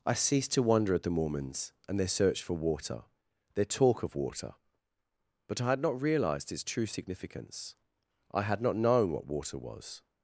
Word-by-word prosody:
I - - +2
ceased 135 +2 +3
to 135 - +5
wonder 110 -5 +4
at - - -1
the 85 - -1
Mormons, 75 -5 -3
and 100 +1 -3
their 95 - +1
search 95 +1 +3
for 90 - -4
water, 80 -2 -3 0.5
their 100 - +2
talk 125 +2 +4
of - - -6
water. 70 - -5 0.9
But - - -4
I 120 - -1
had 135 +2 +1
not 135 -6 0
realized 145 - +1
its - - -5
true 115 - -2
significance. 95 -3 -9 0.6
I 100 - 0
had 100 +1 -1
not 125 -4 +1
known 120 +2 +5
what - - -5
water 75 0 -5
was. - - -12
100 Hz, 180 wpm, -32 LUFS, 80-125 Hz, 0.9 s, to